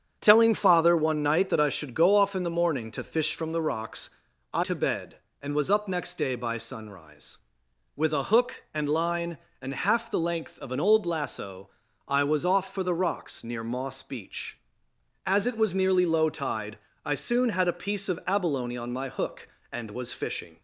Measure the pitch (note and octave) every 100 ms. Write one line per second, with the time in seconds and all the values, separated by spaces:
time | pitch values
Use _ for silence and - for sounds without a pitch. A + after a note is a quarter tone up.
0 | _ _ - A3 A3+ G#3+ G3 E3+ E3 E3+
1 | D#3 D3+ D3 D#3+ F#3+ D#3+ D3 - C#3 A#2+
2 | F3 G3+ G3 F#3 F3 E3+ E3+ C#3 A2 A#2+
3 | A#2 D#3+ D3 - D#3+ E3 D#3 A2+ A2+ -
4 | - _ _ _ _ E3 F3 E3+ D3 A2
5 | F2+ - _ _ C#3+ D3 C#3+ G#3 G#3 F3+
6 | E3+ - C#3 B2 A#2 A#2 - A#2 G#2+ F#2
7 | D#2 D2 - - _ _ _ _ _ -
8 | D3+ D3 C3 A3+ A#3+ - _ D#3 D3 D#3
9 | E3+ E3+ E3+ D#3 _ _ C3 C3+ F#3+ A3
10 | - F#3+ E3 E3+ - - B2+ C3 F#3 G#3+
11 | F3 E3 C#3+ - G2+ F#2+ G2 _ _ _
12 | - C#3 C#3+ D3+ E3+ F#3+ F3+ - F#3 E3+
13 | F3 G#2 - - A#2 A#2 A2+ B2 C3+ -
14 | - B2+ F#2 - - - _ _ _ _
15 | _ _ - G3+ A3 A3 G#3+ F#3 F#3+ F#3
16 | F3 D#3+ D#3+ - C3+ A2 G#2 G#2+ _ _
17 | D3 C#3+ - A#3+ B3 F#3 F3+ E3+ G3 G3+
18 | - E3+ - G3 F3 C3+ B2 A#2+ A#2+ B2
19 | C3+ - E3+ - - _ _ B2 A2+ G#2+
20 | B2 - B2+ - F2 D#2+